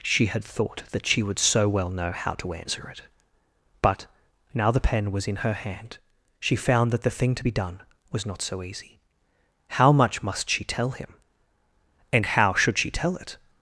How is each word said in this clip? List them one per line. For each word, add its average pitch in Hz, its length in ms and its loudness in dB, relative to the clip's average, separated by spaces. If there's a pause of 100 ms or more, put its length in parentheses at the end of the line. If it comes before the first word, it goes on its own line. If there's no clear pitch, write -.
She - 220 2
had 107 180 -4
thought - 460 -6
that - 160 -6
she - 160 0
would 101 160 -2
so 104 320 4
well 95 220 0
know 87 200 -4
how - 220 -4
to 90 200 -8
answer - 360 -8
it; - 140 -18 (800)
but, 95 240 2 (440)
now 110 200 2
the 127 100 2
pen 104 300 0
was 98 160 -4
in 104 100 -4
her 110 160 -2
hand, 104 460 -10 (400)
she - 160 0
found 120 360 2
that 117 120 -2
the 120 80 2
thing 123 240 0
to - 80 -10
be 123 100 0
done 95 320 -4 (300)
was - 120 -4
not 95 160 -8
so 95 220 -6
easy. - 380 -14 (720)
How 131 200 8
much 135 320 4
must - 260 -6
she - 140 -2
tell 123 280 -4
him, - 240 -12 (1000)
and 113 120 4
how 104 280 4
should - 260 2
she - 120 -2
tell 180 260 -2
it? - 220 -14 (240)